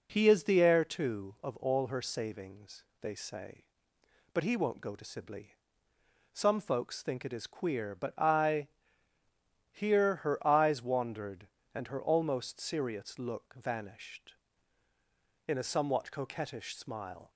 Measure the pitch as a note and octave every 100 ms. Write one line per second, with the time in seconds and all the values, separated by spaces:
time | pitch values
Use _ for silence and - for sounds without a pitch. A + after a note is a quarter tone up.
0 | _ G#3 G#3+ G#3 - F#3+ E3+ E3 D#3+ -
1 | C#3 G#2 G2 - C#3 A2+ C3 C3 B2+ C3
2 | - - A2 G#2 F#2+ G2 G2+ - _ _
3 | - G2+ - G#2+ G2 - _ _ _ _
4 | _ _ _ F3 E3 A#3+ C#3+ G2+ - G2+
5 | - - G2 G2+ G2 _ _ _ _ _
6 | _ _ _ - G#3 G#3 - B2 - -
7 | - B2+ - A#2 - - F3 B2+ G#2 F#2+
8 | C3+ - D#3 D#3 D#3 D3+ C#3+ _ _ _
9 | _ _ _ _ _ _ _ - G#3 G3+
10 | G3 F#3+ D3+ C#3+ D3+ D3+ D#3 C#3 A#2+ B2+
11 | A#2 G#2+ G2+ F#2 - _ _ - B2 C3+
12 | - E3 D#3+ C3 - - - E3 B2+ G#2
13 | - - A#2+ A2+ _ B2+ B2+ A2+ G2+ -
14 | - - - _ _ _ _ _ _ _
15 | _ _ _ _ - C3+ B2 E3 C#3+ B2+
16 | - - C3 - D3 A#2+ - - - A2
17 | F#2+ F2 D#2+